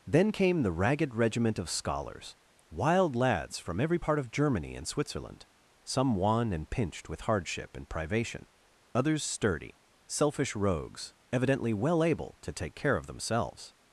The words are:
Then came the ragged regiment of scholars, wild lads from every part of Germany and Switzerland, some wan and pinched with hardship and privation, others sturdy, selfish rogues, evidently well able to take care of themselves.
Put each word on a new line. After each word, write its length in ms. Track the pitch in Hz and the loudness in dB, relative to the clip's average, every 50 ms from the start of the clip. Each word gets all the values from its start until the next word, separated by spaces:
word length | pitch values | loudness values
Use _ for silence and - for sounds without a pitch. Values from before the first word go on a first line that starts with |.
| _ | _
Then 260 | - 92 151 196 220 | 4 4 4 4 4
came 320 | 202 - 196 180 180 170 123 | 4 4 4 4 4 4 2
the 80 | 95 | 2
ragged 420 | 82 80 95 113 147 147 160 139 110 | 2 2 2 2 4 2 0 -2 2
regiment 460 | 110 117 113 - 117 117 113 110 - | 2 2 4 4 4 2 2 2 0
of 100 | 90 78 | -4 -4
scholars, 680 | - - - - 71 71 71 57 - - - - - _ _ _ _ _ _ _ | -6 -4 -4 -2 -4 -4 -4 -8 -10 -14 -16 -18 -18 _ _ _ _ _ _ _
wild 440 | 78 78 110 151 175 190 190 160 123 | -4 -2 2 4 4 4 4 2 2
lads 440 | 117 127 131 113 80 65 58 - - | 2 2 4 2 0 -2 -6 -10 -10
from 200 | - - 82 90 | -6 -4 0 0
every 200 | 135 160 175 | 2 2 0
part 220 | 170 - - 151 151 | 0 2 0 0 0
of 120 | 135 113 | 0 -2
Germany 460 | - - 147 151 127 87 71 65 127 | 0 0 2 2 2 0 -2 -4 -8
and 100 | 123 - | -8 -8
Switzerland, 600 | - - - 147 - - 73 65 - - - - _ _ _ _ _ _ _ | -6 -4 -4 -4 -4 -6 -10 -10 -10 -14 -16 -20 _ _ _ _ _ _ _
some 320 | _ - - 131 131 139 113 | _ -4 0 2 2 2 2
wan 380 | 90 92 104 110 113 120 113 | 2 4 4 4 2 2 0
and 180 | 92 78 78 - | -2 -2 -4 -4
pinched 380 | - - 110 78 - - - - | -2 -2 -2 -2 -4 -10 -10 -10
with 120 | 80 - | -10 -6
hardship 540 | - - 110 101 78 - - - 71 - - | 0 0 0 0 0 -4 -8 -8 -10 -10 -12
and 140 | 64 69 _ | -14 -12 _
privation, 580 | - 82 80 78 101 113 117 - - - - _ _ _ _ _ _ _ _ _ _ | -6 -6 -4 -2 -2 -2 -2 -4 -8 -12 -16 _ _ _ _ _ _ _ _ _ _
others 300 | 117 131 156 156 151 - | 0 0 2 0 -2 -2
sturdy, 520 | - - - - 107 85 69 60 - - _ _ _ _ _ _ | -6 -4 0 0 0 0 0 -6 -12 -18 _ _ _ _ _ _
selfish 480 | - - - 151 147 - - 139 - - | -10 0 2 2 2 2 0 -4 -2 0
rogues, 600 | 110 98 101 90 76 65 53 50 - - - _ _ _ _ | 0 2 2 2 0 -4 -8 -10 -14 -14 -16 _ _ _ _
evidently 400 | - 127 127 123 135 - - 117 | -2 0 2 2 0 0 0 -2
well 320 | 110 98 110 156 175 160 160 | 0 0 2 2 2 4 4
able 320 | 170 143 - - - - _ | 2 2 0 -2 -10 -12 _
to 100 | - - | -12 -10
take 220 | - - 92 73 - | -8 -6 -8 -8 -8
care 200 | - - 147 117 | -2 0 0 0
of 120 | 85 69 | 0 -2
themselves. 680 | 67 65 58 - - 110 117 92 58 - - - - _ _ _ _ | -6 -10 -10 -4 -2 -2 -2 -2 -4 -8 -14 -20 -20 _ _ _ _